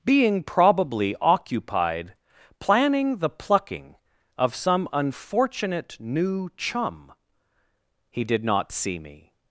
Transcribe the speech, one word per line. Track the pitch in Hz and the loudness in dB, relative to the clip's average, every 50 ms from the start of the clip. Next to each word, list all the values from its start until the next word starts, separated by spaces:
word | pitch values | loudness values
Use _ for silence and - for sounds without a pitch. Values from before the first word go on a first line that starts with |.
| _ | _
Being | 220 277 277 254 220 202 190 156 | 2 4 4 4 4 2 0 -4
probably | - - - 175 196 202 180 185 143 120 107 101 98 101 - | -2 2 6 6 6 6 4 0 -2 0 0 0 0 0 2
occupied | - 160 175 185 - - 123 110 - - 104 95 85 85 82 85 87 90 - _ _ _ _ _ - _ _ _ | 4 2 2 2 0 -4 -6 -4 -4 -2 0 0 0 0 -2 -4 -8 -10 -16 _ _ _ _ _ -20 _ _ _
planning | - - 196 233 269 294 277 277 277 269 262 | 2 2 4 4 4 2 2 0 0 -2 -2
the | 196 160 151 | -2 -4 -4
plucking | - - - - 202 196 196 - - 147 139 139 - _ _ _ _ _ _ _ _ | -4 -8 0 2 2 2 2 -2 -12 -12 -12 -16 -20 _ _ _ _ _ _ _ _
of | - 127 123 - | -2 -2 -2 -2
some | - - 185 180 185 185 - - | -2 0 2 2 2 0 -2 -2
unfortunate | 143 143 139 131 - - - - 214 254 - - - 220 190 180 165 - - - - | -2 -2 -2 -4 -8 -12 -4 0 0 0 0 -2 -6 -6 -4 -4 -6 -8 -10 -16 -12
new | 113 113 127 156 180 190 190 190 185 175 _ | -8 -4 -2 -2 -2 -2 -4 -6 -6 -10 _
chum, | - - - - 240 233 - 85 76 - - - _ _ _ _ _ _ _ _ _ _ _ _ _ _ _ _ _ _ _ | -10 -10 -6 -4 -4 -4 -4 -8 -10 -20 -20 -20 _ _ _ _ _ _ _ _ _ _ _ _ _ _ _ _ _ _ _
he | _ 123 117 | _ -6 0
did | 107 117 107 110 | 0 0 0 2
not | 117 104 98 90 - | 2 0 0 0 -2
see | - - - 101 90 82 | -8 -6 -6 -6 -6 -8
me. | 76 76 73 76 78 _ _ _ _ _ | -10 -14 -18 -20 _ _ _ _ _ _